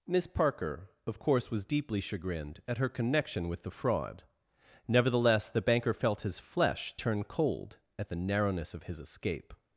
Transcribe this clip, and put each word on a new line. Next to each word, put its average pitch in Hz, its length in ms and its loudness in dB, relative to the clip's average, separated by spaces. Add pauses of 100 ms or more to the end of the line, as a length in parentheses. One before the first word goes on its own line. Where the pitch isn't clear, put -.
Miss 175 180 2
Parker, 92 640 0 (160)
of - 140 -4
course, 131 320 2
was 107 120 -2
deeply 143 380 -2
chagrined 82 680 -6
at 120 80 -2
her 127 120 0
connection 120 600 -2
with 85 140 -4
the - 80 -6
fraud; 78 520 -2 (640)
nevertheless, 120 640 4
the 110 120 0
banker 117 320 2
felt 107 280 0
his 95 180 -4
flesh - 580 -2
turn 104 280 -2
cold 95 540 -2 (200)
at 104 100 -6
the 87 80 -6
narrowness 95 600 0
of 80 80 -12
his 80 160 -8
escape. - 540 -6 (220)